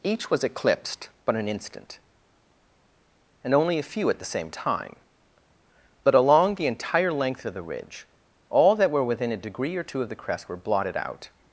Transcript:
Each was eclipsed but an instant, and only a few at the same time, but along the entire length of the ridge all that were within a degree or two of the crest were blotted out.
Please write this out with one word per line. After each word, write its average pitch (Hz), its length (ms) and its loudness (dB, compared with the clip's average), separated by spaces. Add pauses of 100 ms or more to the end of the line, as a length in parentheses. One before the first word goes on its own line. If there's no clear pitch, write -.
Each 220 280 -2
was 147 120 0
eclipsed - 680 -2 (160)
but 113 100 0
an 107 120 -2
instant, - 520 -10 (1400)
and 127 120 2
only 160 240 4
a 139 40 -2
few 175 280 -2
at - 80 0
the 92 60 -14
same 82 260 -6
time, - 480 -4 (1040)
but 139 100 6
along 151 440 6
the 170 100 -2
entire 165 460 0
length 131 320 -2
of 98 100 -6
the 92 80 -8
ridge 64 460 -10 (420)
all 165 240 6
that 202 160 2
were 143 140 2
within 120 260 -2
a 110 60 -2
degree 120 400 -6
or 170 80 -6
two 131 180 -6
of 113 60 -4
the 110 80 -10
crest - 320 -6
were 90 80 -8
blotted 95 400 -2
out. - 340 -8 (220)